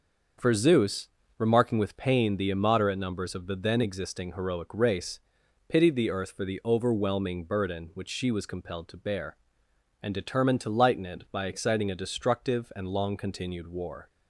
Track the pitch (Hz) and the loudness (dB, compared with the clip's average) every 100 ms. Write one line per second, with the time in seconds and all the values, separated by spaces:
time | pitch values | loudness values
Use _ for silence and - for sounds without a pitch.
0 | _ _ _ _ 127 104 131 170 101 - | _ _ _ _ 2 4 6 6 4 -2
1 | - _ _ _ 110 117 120 113 101 - | -10 _ _ _ 6 6 6 2 0 -2
2 | 135 131 110 95 98 95 107 113 104 95 | 2 4 4 2 0 2 4 4 4 0
3 | 92 90 92 98 90 95 104 117 113 95 | -4 -4 -6 -6 -8 -4 0 0 0 -2
4 | 90 - 90 90 92 87 82 98 120 92 | -8 -6 -8 -6 -4 -4 -6 0 2 2
5 | - - _ _ _ _ _ 160 170 127 | -4 -14 _ _ _ _ _ 4 4 4
6 | 110 95 92 - 95 95 117 117 120 110 | 0 -2 -6 -6 -6 -4 0 2 2 2
7 | 101 98 95 87 82 104 95 85 82 92 | 2 0 -2 -4 -2 -2 -2 -4 -10 -12
8 | - - 127 107 - 92 - 85 80 90 | -8 -4 -2 -2 -4 -10 -8 -10 -10 -10
9 | - 98 76 _ _ _ _ _ _ _ | -4 -4 -6 _ _ _ _ _ _ _
10 | 107 98 - 131 131 131 113 110 127 104 | -6 -6 -2 0 2 2 0 4 4 2
11 | 92 87 - 101 95 92 117 110 101 90 | -6 -12 -8 -6 -6 -4 0 0 0 -4
12 | 92 - 127 120 - 120 117 - 95 98 | -8 -4 -2 0 0 -4 -4 -10 -4 -2
13 | 101 101 101 - 90 87 85 87 87 67 | -2 -2 -6 -6 -6 -6 -8 -8 -8 -10
14 | - _ | -18 _